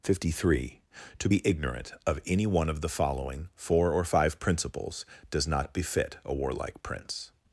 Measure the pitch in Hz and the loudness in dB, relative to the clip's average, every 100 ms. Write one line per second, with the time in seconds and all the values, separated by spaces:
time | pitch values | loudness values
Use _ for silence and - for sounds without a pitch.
0 | - 95 85 82 90 69 62 - _ - | 2 2 2 2 4 4 0 -12 _ -20
1 | - - 98 101 - 80 69 60 - - | -20 -4 2 4 4 0 -2 -4 -10 -4
2 | - 69 - 92 107 90 80 76 80 - | -4 -2 0 2 4 2 2 -2 -4 0
3 | 73 65 67 69 85 _ - 85 87 80 | 0 0 -4 -8 -12 _ 2 4 6 2
4 | - - 78 - - 87 - - - - | 2 4 2 0 -2 -2 -2 -6 -8 -10
5 | - - - 73 76 71 71 - 76 95 | -16 -20 -6 -2 0 -2 -2 -4 -2 -2
6 | - - - 69 67 - - - - 50 | -2 -6 -6 -4 -2 -4 -8 -10 -10 -10
7 | - - - _ _ | -8 -12 -12 _ _